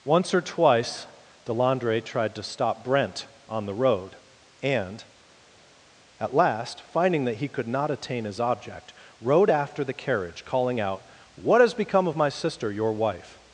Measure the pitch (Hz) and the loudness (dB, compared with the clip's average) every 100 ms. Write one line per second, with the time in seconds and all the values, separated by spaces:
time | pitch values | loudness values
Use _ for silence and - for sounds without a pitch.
0 | 139 165 180 185 - - 160 120 120 - | 4 2 4 0 0 4 6 6 2 -8
1 | - - - - - 113 127 131 117 113 | -14 -20 -20 -14 -6 0 2 2 0 -2
2 | 113 127 107 107 101 - 120 101 123 139 | -2 -4 -4 -4 -12 -4 -2 -2 0 0
3 | 107 - - - - 110 101 98 131 101 | 0 -6 -16 -20 -8 -6 -6 0 2 2
4 | 92 - - _ _ _ 135 127 92 110 | -2 -16 -20 _ _ _ -2 -2 -4 -10
5 | - _ _ _ _ _ _ _ _ _ | -18 _ _ _ _ _ _ _ _ _
6 | _ _ 110 131 170 110 123 - - 165 | _ _ -2 2 2 0 -8 -12 -6 0
7 | 185 160 123 110 139 - 117 131 151 135 | 0 0 -2 -4 -6 -6 -4 -4 -2 -4
8 | - 123 107 98 120 113 - 90 - - | -6 -6 -6 -2 -2 -2 -6 -16 -18 -20
9 | - - 113 156 202 151 143 - 135 127 | -20 -8 2 4 6 4 0 -6 -6 -6
10 | - 117 90 - - 131 123 123 98 95 | -2 -2 -2 -10 -4 -2 0 -2 -2 -6
11 | - - - - 110 220 240 - 202 196 | -12 -20 -20 -6 2 6 6 2 0 2
12 | 180 156 147 - 165 - 113 101 110 107 | 0 0 -2 0 -6 -4 -6 -2 -2 0
13 | 110 90 - - _ | -2 -2 -14 -20 _